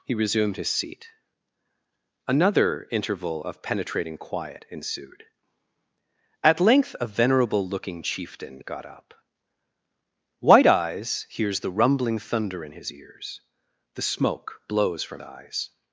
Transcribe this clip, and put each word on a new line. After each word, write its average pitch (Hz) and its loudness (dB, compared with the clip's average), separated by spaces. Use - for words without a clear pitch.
He 131 -4
resumed 107 2
his 90 -6
seat. - -6
Another 131 2
interval 90 -2
of - -8
penetrating 87 -4
quiet 76 -8
ensued. - -12
At 160 6
length 240 4
a 120 -2
venerable 113 2
looking 90 -6
chieftain 71 -8
got 71 -8
up: - -20
"White 202 8
Eyes 92 0
hears 101 -2
the 98 -2
rumbling 117 2
thunder 98 -4
in 73 -12
his 80 -12
ears. - -16
The 123 -10
smoke - -4
blows 101 0
from 71 -12
eyes. 67 -10